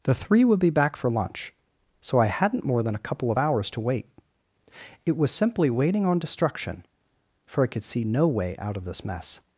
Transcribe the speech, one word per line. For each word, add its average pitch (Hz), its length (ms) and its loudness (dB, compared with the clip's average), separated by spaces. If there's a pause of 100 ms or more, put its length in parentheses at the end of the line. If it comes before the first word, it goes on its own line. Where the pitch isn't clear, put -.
The 131 120 2
three 226 280 4
would 220 160 4
be 180 100 4
back 147 260 2
for - 140 -2
lunch, - 440 -4 (480)
so - 180 2
I 113 80 6
hadn't 202 380 0
more 120 160 0
than 110 140 -2
a 107 40 -8
couple - 320 -4
of 110 80 2
hours 131 340 0
to 117 100 -6
wait. 120 260 -2 (1000)
It 160 120 0
was 151 140 2
simply 208 400 2
waiting 170 340 2
on 180 140 2
destruction, 151 680 -4 (640)
for - 160 0
I 123 40 4
could 110 160 -6
see 120 220 -2
no 123 220 2
way 95 320 -2
out 101 180 -6
of 92 80 -8
this 87 200 -8
mess. 87 360 -8 (160)